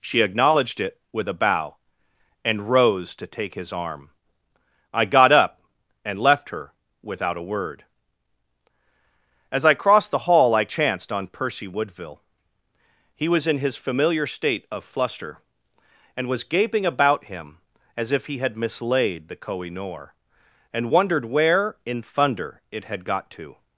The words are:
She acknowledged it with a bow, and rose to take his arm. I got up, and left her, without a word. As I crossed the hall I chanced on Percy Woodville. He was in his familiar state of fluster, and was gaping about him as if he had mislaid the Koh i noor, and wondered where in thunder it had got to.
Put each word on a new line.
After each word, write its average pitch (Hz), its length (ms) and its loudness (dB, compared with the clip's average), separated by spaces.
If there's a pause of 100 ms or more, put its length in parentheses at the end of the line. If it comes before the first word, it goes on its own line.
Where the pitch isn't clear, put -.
She - 200 0
acknowledged 120 600 2
it 95 180 -6 (140)
with 107 140 -4
a 98 60 -4
bow, 87 440 -2 (680)
and 104 240 -4
rose 110 500 2
to 92 100 -10
take 104 260 -10
his 90 180 -10
arm. 80 380 -10 (840)
I 113 140 2
got 127 260 8
up, 135 300 4 (420)
and 101 160 -6
left 139 300 2
her, 73 240 -12 (300)
without 90 340 -4
a 85 60 -10
word. 87 400 -6 (1700)
As 131 120 -2
I 151 120 6
crossed 202 340 4
the 135 160 -2
hall 147 300 6
I 107 80 4
chanced 104 480 -4
on 98 160 -4
Percy 120 400 -8
Woodville. 92 540 -10 (920)
He 160 140 -2
was 160 160 2
in 151 140 2
his 135 180 -2
familiar 151 480 0
state 135 460 -4
of 101 120 -10
fluster, 120 560 -6 (800)
and 127 100 -6
was 123 160 -4
gaping 202 420 -2
about 143 400 2
him 80 340 -14 (360)
as 117 160 -4
if 135 140 0
he 143 140 -8
had 120 180 -4
mislaid 113 680 -2
the 87 80 -12
Koh 92 280 -8
i 87 60 -10
noor, 87 460 -12 (580)
and 117 200 -2
wondered 170 340 2
where 160 600 0
in 120 180 -6
thunder 104 580 -2 (100)
it 110 140 -10
had 92 200 -8
got 98 260 -4
to. - 280 -16 (180)